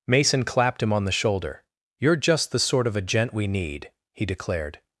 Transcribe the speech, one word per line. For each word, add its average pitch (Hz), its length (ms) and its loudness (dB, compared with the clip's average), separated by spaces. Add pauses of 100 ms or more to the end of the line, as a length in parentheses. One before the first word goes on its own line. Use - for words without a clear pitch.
Mason 131 360 4
clapped 123 400 0
him 107 100 0
on 104 120 0
the 95 60 -2
shoulder. 92 520 -2 (360)
"You're 156 160 4
just 156 360 0
the 123 80 0
sort 123 280 2
of 104 80 -2
a 104 60 0
gent 110 320 0
we 107 140 -2
need," 85 440 -4 (220)
he 110 120 -4
declared. 87 560 -6 (200)